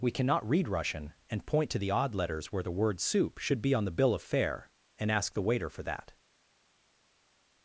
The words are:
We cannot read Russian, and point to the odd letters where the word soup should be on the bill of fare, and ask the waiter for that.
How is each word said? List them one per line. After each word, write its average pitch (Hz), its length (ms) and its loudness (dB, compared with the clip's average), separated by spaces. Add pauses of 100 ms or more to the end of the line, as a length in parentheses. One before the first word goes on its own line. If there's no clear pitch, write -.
We 127 80 2
cannot 127 400 2
read 156 180 4
Russian, 80 460 -2 (160)
and 107 160 -4
point 151 240 2
to - 100 -2
the 98 120 0
odd 117 240 0
letters 82 360 -2
where 95 120 -2
the 87 80 -4
word 101 280 0
soup - 380 0
should 123 240 -2
be 135 140 2
on 107 100 2
the 92 60 0
bill 117 240 4
of 85 80 -6
fare, 85 480 -2 (260)
and 107 140 -2
ask 107 240 -2
the 101 80 0
waiter 98 260 0
for - 140 -12
that. - 300 -8 (1500)